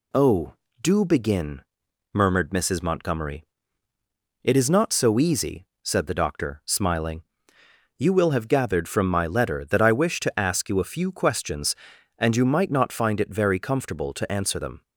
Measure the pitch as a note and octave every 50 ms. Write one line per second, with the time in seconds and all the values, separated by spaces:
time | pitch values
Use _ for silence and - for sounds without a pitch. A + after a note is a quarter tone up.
0 | _ _ - C3 C#3+ C3+ G#2+ F2 D2+ C#2 - _ _ _ _ _ - D#3+ G3 G#3
1 | G#3 F3 E3+ C3 G#2+ A2 G2+ F2+ D#2 D2 C#2+ C2 _ _ _ _ _ _ _ _
2 | _ _ - G2+ G2+ F#2+ F2+ F#2 E2+ C#2+ F#2 F#2 - - F#2+ E2+ F2+ E2+ E2 -
3 | - - E2 D#2+ D#2 D2 D2 D2 _ _ _ _ _ _ _ _ _ _ _ _
4 | _ _ _ _ _ _ _ _ _ A#2 B2+ C3+ B2 B2 F3 G3+ A3 - - -
5 | C3 A#2 G#2 A#2 D3+ F3 D3+ G#2+ - D2+ D#2+ F2 - _ _ _ _ - - G2
6 | D#2+ - F2 E2 E2 D2+ - - D#2+ C#2+ C#2+ - _ - - - G2+ F2+ E2+ D#2+
7 | D#2+ D#2+ D#2+ D#2+ _ _ _ _ _ _ _ _ _ _ _ _ _ _ _ _
8 | B2 F3 F#3+ F#3 F3 E3 C#3+ B2 A2 A2 C#3+ C#3 B2+ G#2 F#2+ F2 E2 - - A2
9 | F#2+ F#2 F2 E2+ E2+ E2 F2 A#2+ A#2+ D#2+ D2+ C#2 C#2+ - - G#2+ A2 A2+ A2+ A#2+
10 | D#3+ F3 - - - C#3+ - - G2+ F#2 F2+ - - - G2+ F#2+ F2+ - - D#3
11 | F3+ F#3+ F3+ - - D#3 A#2 - - - D#2+ D2 D2 - - - - - - _
12 | _ _ _ _ A2 A#2 A2+ A#2+ B2+ B2+ C#3+ E3+ G3 - C#3 C3+ B2 - - -
13 | A2+ A2 G#2+ G2 G#2 - F#2 G#2 G#2 G2+ F#2+ F#2+ - - C3+ C3+ - - F2 D2+
14 | D2+ C#2 C#2 - - - G2 G2+ G2 - - E2 C2+ C2 B1 - _ _ _